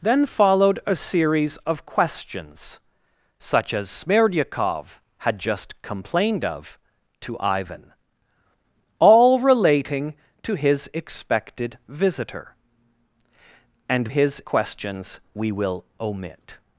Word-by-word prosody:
Then 250 +7 +3
followed 195 -5 +4
a 195 - +2
series 155 -4 0
of 165 -3 -5
questions 75 -1 -4 0.6
such - - 0
as 100 -2 -3
Smerdyakov 190 - 0 0.2
had - - -2
just - - -5
complained 175 - -2
of 75 -3 -8 0.4
to - - -9
Ivan, 95 -2 -4 1.1
all 245 +4 +9
relating 150 - +3 0.3
to 220 - -3
his 145 -5 0
expected 120 -6 -4
visitor, 145 - -4 1.3
and 125 -2 +1
his 140 +3 0
questions 95 -2 -4
we 110 +1 -3
will 100 -3 -4 0.2
omit. 100 -5 -9
145 Hz, 95 wpm, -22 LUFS, -, 1.3 s, all